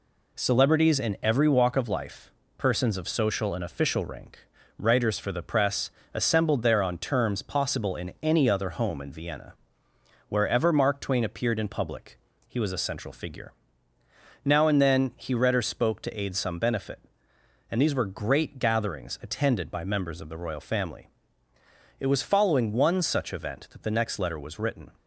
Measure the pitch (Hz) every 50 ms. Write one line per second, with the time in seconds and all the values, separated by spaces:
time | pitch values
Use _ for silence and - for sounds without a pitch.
0 | _ _ _ _ _ _ _ - - - 123 120 135 139 156 151 160 160 151 117
1 | 107 113 98 - - 110 113 131 151 151 139 123 123 123 - 135 120 110 98 73
2 | 69 71 - - - - _ _ _ _ _ - - 131 117 - 135 117 98 95
3 | 85 - - - 110 107 101 - 110 101 87 90 90 85 - - 156 - - 110
4 | 87 73 67 57 50 - - - - _ _ _ - _ _ - - 110 120 127
5 | 120 113 101 - - 101 87 85 - - - 110 104 101 - - - - _ _
6 | - _ - 110 - - - 165 165 156 151 123 113 117 113 104 98 90 87 85
7 | - - 143 127 117 107 101 - - - - 143 143 - - 127 104 98 87 85
8 | 87 90 - _ - 156 160 165 139 117 101 95 98 90 - - 120 101 85 69
9 | 69 69 73 82 82 85 78 65 - - - _ _ _ _ _ _ _ _ _
10 | _ _ _ _ _ _ - 104 104 - 110 123 147 175 160 147 131 139 139 -
11 | - - 135 123 117 104 - - 123 120 113 107 107 98 - - 95 78 76 -
12 | _ - - _ _ _ _ _ _ _ - 123 110 95 92 85 - - 82 -
13 | - 69 - - - 87 73 - 50 - _ _ _ _ _ _ _ _ _ _
14 | _ _ _ _ - - - _ _ 139 143 151 156 156 147 143 139 139 135 131
15 | 135 127 - - - - 127 113 123 127 127 123 117 - - _ 117 110 107 -
16 | - - - 107 101 98 92 - - 98 87 87 98 120 117 98 - - - _
17 | _ _ _ _ _ _ _ _ _ _ _ _ _ _ 117 113 139 156 143 131
18 | 113 98 98 - 104 110 135 151 160 - - 127 123 113 113 113 104 101 78 69
19 | 60 - - - - 101 - - 147 139 123 95 82 - - 87 85 95 104 98
20 | 92 85 82 85 85 78 82 82 87 82 78 73 - - 110 104 95 87 65 52
21 | - - _ _ _ _ _ _ _ _ _ _ _ _ _ _ _ _ _ _
22 | 135 135 139 131 - - 196 196 214 190 156 131 117 107 104 117 139 160 180 185
23 | 170 - - 101 - - - 80 71 73 67 - - - - - - 110 107 113
24 | 117 - - - 95 85 82 76 71 76 85 - 107 113 - - 73 - _ _
25 | _